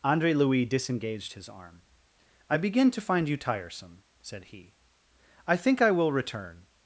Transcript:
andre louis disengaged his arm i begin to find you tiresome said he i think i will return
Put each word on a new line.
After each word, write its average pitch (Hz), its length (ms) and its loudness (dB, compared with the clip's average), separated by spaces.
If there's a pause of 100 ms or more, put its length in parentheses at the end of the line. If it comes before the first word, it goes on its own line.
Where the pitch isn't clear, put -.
andre 160 300 2
louis 135 320 4
disengaged 113 680 -4
his 92 140 -16
arm 90 340 -18 (680)
i 151 80 2
begin 214 340 4
to 226 100 -8
find 175 280 0
you 147 80 0
tiresome 92 680 -8 (180)
said 95 240 -14
he 95 280 -20 (720)
i 170 80 4
think 254 260 2
i 226 100 6
will 170 200 4
return 95 540 -6 (200)